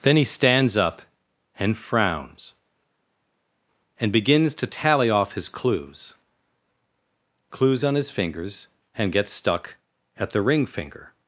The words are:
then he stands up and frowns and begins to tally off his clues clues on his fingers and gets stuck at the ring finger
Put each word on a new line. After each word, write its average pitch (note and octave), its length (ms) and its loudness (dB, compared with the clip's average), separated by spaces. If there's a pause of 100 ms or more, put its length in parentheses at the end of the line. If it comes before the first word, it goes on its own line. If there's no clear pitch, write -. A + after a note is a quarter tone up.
then C#3+ 160 4
he D#3 60 4
stands B2+ 540 2
up F2 260 0 (560)
and G#2+ 180 0
frowns F2 760 -4 (1500)
and A2 120 0
begins C#3+ 440 4
to - 120 -4
tally C#3+ 440 0
off G2+ 240 0
his F2 140 -8
clues D2 680 -6 (1400)
clues C3 320 2
on C#3+ 100 2
his C#3+ 160 -2
fingers F2 580 -6 (300)
and G2 140 -2
gets G2+ 200 0
stuck - 460 -4 (400)
at - 140 -6
the G#2 100 0
ring C3+ 240 0
finger - 480 -14 (140)